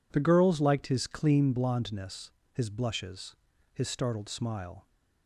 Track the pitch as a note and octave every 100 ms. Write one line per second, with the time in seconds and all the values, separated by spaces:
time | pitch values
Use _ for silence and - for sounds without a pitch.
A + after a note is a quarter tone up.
0 | _ D3+ D3 F3 F#3 D3+ C#3+ C#3+ - C3
1 | - - D#3 C#3+ C#3 B2 B2+ A#2+ G#2+ G#2+
2 | F#2+ - - _ _ - A2 G#2 B2 -
3 | F#2 F#2 - _ _ _ _ - B2+ -
4 | B2+ A2 G#2+ - A#2 A2 F2 F#2+ _ _
5 | _ _